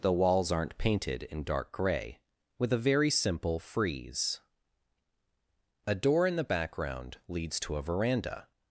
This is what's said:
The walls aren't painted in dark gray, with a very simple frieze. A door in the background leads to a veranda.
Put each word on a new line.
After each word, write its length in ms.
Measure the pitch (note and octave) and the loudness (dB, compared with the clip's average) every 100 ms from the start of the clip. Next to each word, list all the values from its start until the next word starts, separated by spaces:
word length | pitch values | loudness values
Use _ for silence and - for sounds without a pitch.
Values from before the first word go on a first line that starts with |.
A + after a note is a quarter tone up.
The 100 | G2 | 4
walls 400 | F2+ F#2 F#2 E2+ | 4 4 4 2
aren't 260 | E2 D#2+ - | 0 0 0
painted 460 | A2+ G#2 - B1 | 0 2 -2 -6
in 200 | - D#2 | -6 -6
dark 280 | C#2+ C#2 - | -2 -4 -4
gray, 480 | - F#2+ D2 A1 - _ _ _ _ | -2 0 0 -4 -14 _ _ _ _
with 160 | A#2+ | 0
a 40 | A#2+ | 2
very 320 | B2 C#3 D3+ | 2 4 2
simple 500 | - G#2 E2 E2+ E2 | 2 0 0 0 -2
frieze. 840 | - - G2+ C2+ A#1+ - - - _ _ _ _ _ _ _ _ _ _ _ _ _ _ | -4 0 0 -2 -8 -6 -4 -6 _ _ _ _ _ _ _ _ _ _ _ _ _ _
A 100 | - | -4
door 300 | G2+ C3+ D#3 | 2 4 4
in 100 | F#3 | 2
the 80 | E3+ | 0
background 760 | C#3 F2+ D#2+ - D2 C2 B1+ - - | 0 -2 -2 -4 -4 -4 -8 -14 -6
leads 320 | F2 E2 - | -4 -4 -6
to 140 | - | -4
a 60 | D2+ | -4
veranda. 680 | C#2+ F2+ A#2 B2+ - - - _ _ | -2 0 2 0 -2 -8 -14 _ _